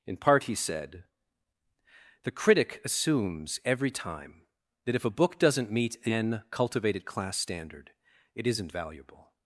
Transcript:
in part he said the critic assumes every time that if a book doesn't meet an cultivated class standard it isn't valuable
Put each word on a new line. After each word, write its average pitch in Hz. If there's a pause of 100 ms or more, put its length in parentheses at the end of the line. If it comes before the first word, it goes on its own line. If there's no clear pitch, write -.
in 95
part 139
he 110
said 78 (1160)
the -
critic -
assumes 95
every 127
time 76 (400)
that 120
if 123
a 120
book 151
doesn't 135
meet 117
an 113
cultivated 101
class 95
standard 80 (440)
it 113
isn't 107
valuable 78 (160)